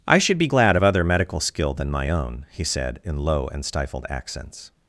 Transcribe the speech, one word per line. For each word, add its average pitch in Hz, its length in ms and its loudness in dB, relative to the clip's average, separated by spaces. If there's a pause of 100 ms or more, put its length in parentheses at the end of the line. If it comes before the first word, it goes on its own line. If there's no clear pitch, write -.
"I 156 100 6
should 190 220 2
be 165 80 2
glad 120 320 6
of 92 80 4
other 95 220 4
medical 87 360 0
skill 73 320 -2
than 71 180 -4
my 71 200 -2
own," 65 420 -2
he 87 140 -8
said, 65 400 -4
in 73 160 -4
low 73 260 0
and 69 180 -8
stifled 67 440 -6
accents. - 640 -12 (160)